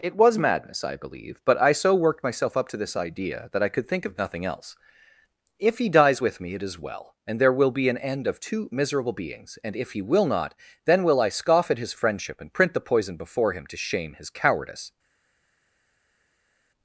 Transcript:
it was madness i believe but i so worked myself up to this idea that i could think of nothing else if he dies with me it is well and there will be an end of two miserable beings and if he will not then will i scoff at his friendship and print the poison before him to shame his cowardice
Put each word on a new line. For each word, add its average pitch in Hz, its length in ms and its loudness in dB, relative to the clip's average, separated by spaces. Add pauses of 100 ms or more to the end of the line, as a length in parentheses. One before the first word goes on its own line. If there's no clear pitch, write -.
it 175 140 -6
was 220 220 6
madness 127 460 0
i 69 120 -6
believe - 500 -14
but 127 160 4
i 143 120 6
so 190 200 2
worked 165 300 2
myself 127 340 -2
up 127 120 -2
to - 80 -10
this 104 180 -6
idea 85 580 -6
that 101 80 0
i 104 80 2
could - 180 -2
think 180 160 -4
of 92 140 -8
nothing 92 280 -4
else - 300 -6 (840)
if 226 180 0
he 240 120 -2
dies 147 340 6
with 113 180 0
me 90 160 -8
it 95 80 -8
is 90 160 -8
well 65 360 -12 (120)
and 110 120 -6
there 131 120 6
will 131 200 4
be 131 180 0
an 120 80 0
end 135 280 -6
of 101 140 -2
two 214 320 -6
miserable 135 400 -2
beings 107 500 -12
and 104 140 -8
if 120 160 -6
he 104 100 -6
will 160 240 2
not 90 300 -2 (300)
then 185 180 4
will 151 160 4
i 113 80 2
scoff 165 420 2
at 127 80 0
his 117 140 -8
friendship - 480 -2
and 78 140 -16
print 180 200 2
the - 60 -2
poison 98 380 0
before 101 340 -2
him 82 160 -10
to - 80 -16
shame 82 380 -6
his 78 160 -18
cowardice - 640 -2 (1900)